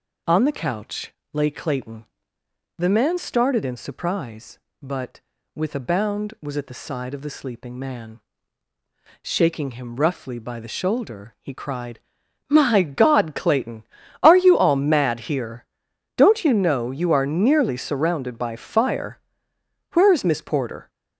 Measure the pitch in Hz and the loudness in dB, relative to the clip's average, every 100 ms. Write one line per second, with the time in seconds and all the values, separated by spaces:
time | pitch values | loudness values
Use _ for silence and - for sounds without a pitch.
0 | _ _ - 175 262 294 156 110 98 - | _ _ 0 2 2 -2 -6 -6 -10 -12
1 | - _ _ 147 151 147 170 139 113 113 | -12 _ _ -2 -2 -2 -4 -4 -6 -16
2 | - _ _ _ _ _ _ - 180 208 | -16 _ _ _ _ _ _ -4 0 2
3 | 285 359 - 240 254 254 139 120 - - | 2 -2 -2 0 2 0 -2 -6 -10 -6
4 | 175 196 123 110 - - _ _ 135 135 | -4 -4 -6 -12 -18 -20 _ _ -8 -6
5 | 127 - _ _ _ - 156 139 123 180 | -6 -12 _ _ _ -6 -4 -4 -2 0
6 | 208 208 208 - 147 143 - 127 - 127 | 0 -4 -6 -8 -6 -6 -6 -14 -8 -6
7 | 127 139 143 - 135 120 123 123 135 123 | -6 -6 -8 -8 -10 -8 -10 -8 -8 -8
8 | 113 110 _ _ _ _ _ _ _ _ | -12 -18 _ _ _ _ _ _ _ _
9 | _ _ - - 170 165 139 120 120 120 | _ _ -8 2 2 2 -6 -6 -10 0
10 | 156 - - 120 113 117 113 - 185 240 | 0 0 -10 -8 -8 -10 -10 -4 -2 -2
11 | 185 101 104 _ - 131 - 127 120 117 | -6 -12 -14 _ -14 -10 -8 -6 -8 -12
12 | _ _ _ _ _ 294 262 220 165 135 | _ _ _ _ _ 2 4 2 2 4
13 | 311 285 160 - 175 143 120 110 - - | 4 6 2 -2 0 0 -2 -12 -16 -20
14 | - - 311 370 359 359 175 139 143 151 | -20 4 6 8 6 6 4 4 2 2
15 | 135 117 110 143 113 113 _ _ _ _ | 2 -2 -4 -4 -4 -12 _ _ _ _
16 | _ - 320 440 302 220 180 131 120 135 | _ 4 6 6 2 2 2 0 -2 -2
17 | 170 143 139 160 220 311 208 123 - 135 | 2 2 2 2 4 4 2 -2 -4 -2
18 | 160 165 127 117 120 113 - 214 240 147 | 0 -2 -6 -6 -6 -6 0 0 2 -2
19 | 101 - _ _ _ _ _ _ _ 339 | -6 -12 _ _ _ _ _ _ _ 4
20 | 403 330 180 147 - 143 120 - - _ | 4 4 2 -2 -2 -4 -2 -8 -14 _
21 | _ | _